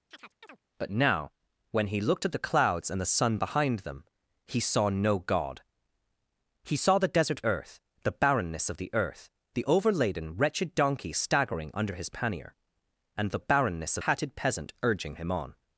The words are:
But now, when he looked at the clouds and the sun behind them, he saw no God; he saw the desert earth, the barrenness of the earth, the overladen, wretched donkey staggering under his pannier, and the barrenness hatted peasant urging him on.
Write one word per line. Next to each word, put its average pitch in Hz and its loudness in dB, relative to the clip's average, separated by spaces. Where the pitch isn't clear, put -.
But 92 -6
now, 101 0
when 107 0
he 101 0
looked 131 0
at 170 -2
the - -6
clouds 104 2
and 95 -2
the 90 -2
sun 113 2
behind 127 0
them, 71 -12
he 123 0
saw 107 2
no 101 2
God; 78 -2
he 156 -2
saw 190 4
the 185 4
desert 160 2
earth, 87 -2
the 110 2
barrenness 95 0
of 82 -6
the 92 -6
earth, 98 -2
the 120 -2
overladen, 123 2
wretched 147 0
donkey 143 2
staggering 92 0
under 101 0
his 87 -8
pannier, - -4
and 104 -2
the 95 -2
barrenness 98 0
hatted 147 -2
peasant - -4
urging 90 0
him 82 -4
on. 71 -4